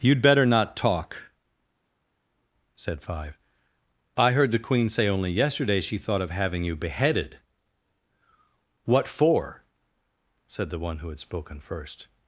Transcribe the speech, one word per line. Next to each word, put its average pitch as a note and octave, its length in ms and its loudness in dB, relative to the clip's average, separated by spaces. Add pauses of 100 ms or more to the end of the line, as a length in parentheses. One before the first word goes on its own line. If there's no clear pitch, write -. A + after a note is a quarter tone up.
"You'd C3 180 4
better C#3 260 6
not A2+ 280 2
talk!" - 560 -2 (1400)
said D#2+ 260 -6
Five, D2+ 380 -10 (760)
"I B2 180 4
heard C3+ 180 2
the A2+ 80 2
Queen A#2+ 280 2
say G#2+ 200 0
only F#2+ 240 0
yesterday G#2 500 0
she G#2 160 -6
thought G2 240 -2
of F2 80 -4
having F2+ 340 -4
you E2+ 120 -2
beheaded!" F#2 640 -4 (1500)
"What C3 220 2
for?" C#3 560 0 (840)
said F#2 240 -6
the E2+ 80 -6
one E2 220 -6
who E2+ 100 -10
had D2+ 100 -12
spoken D2+ 400 -10
first. - 480 -14 (200)